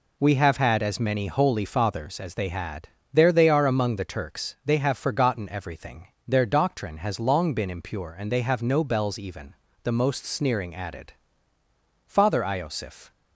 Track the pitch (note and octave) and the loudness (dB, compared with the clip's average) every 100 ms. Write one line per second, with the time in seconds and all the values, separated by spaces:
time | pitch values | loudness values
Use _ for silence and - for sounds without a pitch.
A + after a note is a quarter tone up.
0 | _ _ C#3+ C3+ C#3+ C3+ B2+ A2 G#2+ G2+ | _ _ 2 6 4 4 2 2 0 -2
1 | A2 G#2 G2 C3 C#3 A2 G2 C3 A2+ E2+ | -2 0 -2 2 2 2 -2 2 0 0
2 | D2+ - F#2+ - F#2+ F#2 E2+ D2+ - _ | -10 -10 -10 -6 -4 -4 -6 -10 -16 _
3 | _ - E3+ E3 D#3+ D3 C#3+ C3 B2 G2+ | _ 4 6 6 6 6 4 2 0 -2
4 | F#2+ A2+ D#2 - - - C#3 D3+ C#3 B2+ | -4 -6 -8 -8 -10 -8 -2 0 0 -2
5 | C3+ A2 B2+ A#2 G2+ G2 F#2 E2 F2 - | -2 2 0 0 -8 -8 -8 -12 -14 -16
6 | E2 _ - C3 A#2 D3 F3+ - F2 D#2 | -20 _ 0 2 4 2 0 -4 -10 -6
7 | G2+ G2+ A2+ D3 F3 A2+ F#2+ F2+ - G#2 | -6 -2 2 2 2 0 -2 -6 -8 -8
8 | E2+ E2 G#2 B2 A#2+ A#2+ A#2 C#3 C#3+ A2 | -8 -8 -2 0 0 -2 0 0 0 0
9 | G#2 G2+ G2 E2 C#2+ - _ _ B2 A#2 | -2 -4 -10 -12 -16 -20 _ _ -2 0
10 | C3 - - - C#3 A2 F2 E2 F2 - | 0 -2 -8 -2 0 0 -4 -8 -8 -10
11 | - _ _ _ _ _ _ _ _ _ | -18 _ _ _ _ _ _ _ _ _
12 | _ - G#3 C#3+ G2 F#2+ D#2 - B1+ - | _ 2 4 2 -2 -4 -6 -10 -12 -18
13 | - _ _ | -20 _ _